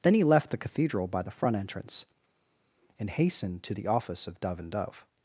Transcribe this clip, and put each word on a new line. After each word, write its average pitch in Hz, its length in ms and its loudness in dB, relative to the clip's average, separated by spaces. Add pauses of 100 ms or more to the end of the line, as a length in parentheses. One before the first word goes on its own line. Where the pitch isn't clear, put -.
Then 180 120 6
he 220 100 6
left 151 260 6
the 123 80 -2
cathedral 120 500 -2
by 92 140 -2
the 92 100 -8
front 117 240 0
entrance, - 500 -8 (920)
and 107 100 -4
hastened 98 540 0
to - 120 -6
the 101 140 -4
office 107 400 0
of 87 140 -12
Dove 90 180 -4
and 85 120 -10
Dove. 95 340 -6 (200)